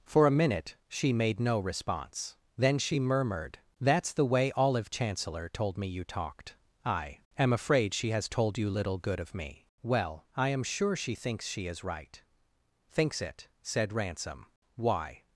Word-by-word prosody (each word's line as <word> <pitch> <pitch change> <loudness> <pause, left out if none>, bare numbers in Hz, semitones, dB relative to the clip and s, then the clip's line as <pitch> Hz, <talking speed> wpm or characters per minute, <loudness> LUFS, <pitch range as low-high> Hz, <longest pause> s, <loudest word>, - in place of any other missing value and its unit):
For 155 -1 +7
a - - +6
minute 155 +4 +3
she 140 -4 +2
made 115 -1 +2
no 120 -2 +3
response. 95 -3 -4 0.2
Then 135 +3 +5
she 140 +3 +1
murmured: 130 -5 0 0.2
"That's 140 +7 +4
the 150 - +4
way 130 +1 +4
Olive 125 -5 +3
Chancellor 90 -7 -3
told 100 0 -3
me 100 -1 -3
you 90 -1 -6
talked." - - -8 0.3
"I - - -2 0.2
am 130 -3 +5
afraid 120 -3 +3
she 115 - 0
has 110 -3 0
told 110 -5 0
you 105 -3 0
little 100 -1 -1
good 95 0 -3
of 85 -3 -8
me." - - -9 0.2
"Well, 105 -11 0
I 130 0 +3
am 135 -2 0
sure 200 +8 +1
she 130 -7 -2
thinks 115 -1 -5
she 95 -4 -4
is 85 0 -8
right." 85 -8 -8 0.7
"Thinks 155 -2 +1
it?" - - -8
said 110 -1 -1
Ransom. 100 -8 -5 0.3
"Why - - -1
115 Hz, 170 wpm, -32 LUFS, 95-135 Hz, 0.7 s, For